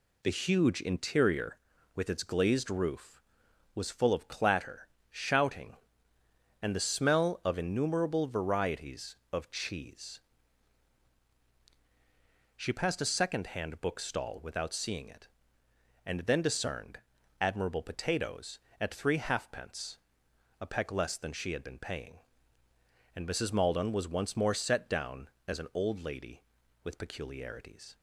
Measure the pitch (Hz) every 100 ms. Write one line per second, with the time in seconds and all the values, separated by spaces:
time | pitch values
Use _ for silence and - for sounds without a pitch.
0 | _ _ 98 - - 185 147 - - 92
1 | - 151 117 73 55 - _ _ _ -
2 | 92 90 - 90 95 131 127 92 85 71
3 | - - _ _ _ _ _ - 95 -
4 | 123 95 - - 107 95 - - - _
5 | _ - - 139 143 - 65 - _ _
6 | _ _ _ _ _ _ 104 98 - -
7 | 135 156 170 175 92 87 87 107 151 165
8 | 165 160 147 113 95 101 95 78 73 64
9 | - - _ 87 - - - 87 65 -
10 | - - _ _ _ _ _ _ _ _
11 | _ _ _ _ _ _ _ _ _ _
12 | _ _ _ _ _ - - 120 185 175
13 | 139 - 180 117 90 92 80 80 90 -
14 | - 78 64 - 80 80 82 - - 90
15 | 65 - - _ _ _ _ _ _ _
16 | - 90 90 147 160 - 80 64 50 -
17 | _ _ _ _ 95 101 92 82 - -
18 | - 165 - - - - _ _ 107 -
19 | 139 156 - 120 - - 62 - - -
20 | _ _ _ _ _ _ - - 107 98
21 | 82 - 80 78 92 76 67 76 - 87
22 | 69 82 _ _ _ _ _ _ _ _
23 | _ - 87 92 110 104 90 87 104 104
24 | 85 90 98 - 104 101 - 123 - 85
25 | 64 67 78 _ - 85 80 - 104 101
26 | 80 67 58 58 _ _ _ _ - -
27 | - - 69 67 62 57 - - - -